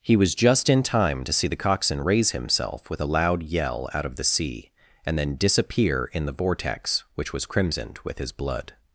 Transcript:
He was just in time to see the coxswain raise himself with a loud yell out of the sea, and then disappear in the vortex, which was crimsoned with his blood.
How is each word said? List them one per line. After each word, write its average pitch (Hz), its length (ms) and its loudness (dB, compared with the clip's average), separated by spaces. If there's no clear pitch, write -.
He 117 140 6
was 98 200 4
just 120 340 4
in 131 140 4
time 80 400 0
to 71 100 -4
see - 140 2
the 76 80 -2
coxswain 95 460 0
raise 101 320 2
himself - 580 -4
with 80 140 -4
a 76 40 0
loud 82 380 2
yell 73 500 -2
out 73 120 -2
of 64 100 -6
the - 80 -6
sea, 60 480 -2
and 80 140 0
then 71 180 0
disappear 76 760 0
in 78 140 -4
the 71 60 -4
vortex, 85 720 -4
which - 180 -6
was 71 140 -6
crimsoned 82 580 -2
with - 140 -8
his 65 140 -6
blood. 67 420 -6